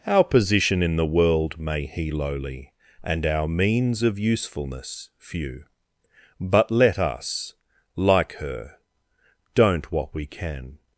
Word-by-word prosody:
Our 195 -2 +6
position 100 - +3
in 85 -2 +1
the 80 0 +1
world 80 0 +2
may 75 -2 -4
he 80 +1 -6
lowly, 70 -3 -6 0.3
and 80 0 -2
our 75 0 0
means 110 +8 +1
of 115 -4 +2
usefulness 75 - -4
few. 70 -7 -9 0.7
But 100 +5 +3
let 115 -3 +5
us, - - -3 0.4
like 95 -1 +3
her." - - -10 0.8
don't - - +4
what - - -4
we 75 -1 -6
can." 75 -4 -10
80 Hz, 125 wpm, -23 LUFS, 75-100 Hz, 0.8 s, Our